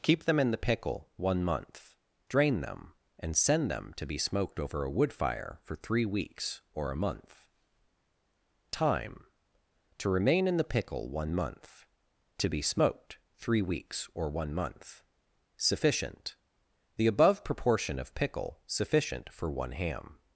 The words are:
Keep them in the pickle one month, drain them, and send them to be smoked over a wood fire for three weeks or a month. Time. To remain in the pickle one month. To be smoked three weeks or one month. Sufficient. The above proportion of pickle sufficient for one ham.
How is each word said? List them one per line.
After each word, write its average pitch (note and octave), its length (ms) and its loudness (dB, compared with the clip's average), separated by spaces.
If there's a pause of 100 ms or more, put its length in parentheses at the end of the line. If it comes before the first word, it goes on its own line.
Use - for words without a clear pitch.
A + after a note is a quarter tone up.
Keep E3 220 4
them D#3 160 4
in B2+ 120 4
the A2+ 60 0
pickle - 580 0
one F2+ 280 2
month, - 520 -4 (320)
drain C3+ 340 2
them, - 320 -10 (260)
and E2 180 -2
send D3+ 320 2
them G#1 280 -6
to D2 100 -6
be D2 100 -4
smoked - 420 -2
over D2 240 -2
a C2+ 80 -2
wood B2 220 2
fire A#1+ 480 -4
for - 140 -8
three A#2 300 0
weeks - 560 -4 (120)
or C#2+ 180 -4
a C#2 40 -4
month. D#2+ 520 -4 (1200)
Time. D2+ 540 -2 (760)
To G2+ 100 0
remain B2+ 380 4
in F3+ 100 2
the D#3+ 60 2
pickle B1+ 460 -2
one D#2 260 -2
month. - 500 -4 (540)
To F#2+ 100 0
be D2+ 140 -2
smoked - 560 0 (160)
three A2+ 260 2
weeks - 540 -4
or D#2+ 140 -2
one D2+ 260 -4
month. - 480 -6 (520)
Sufficient. - 800 -2 (600)
The A2 80 4
above D3+ 380 6
proportion - 560 0
of - 160 -10
pickle - 500 -4
sufficient - 680 -2
for E2 200 -4
one B1+ 220 -4
ham. D#2 480 -6 (140)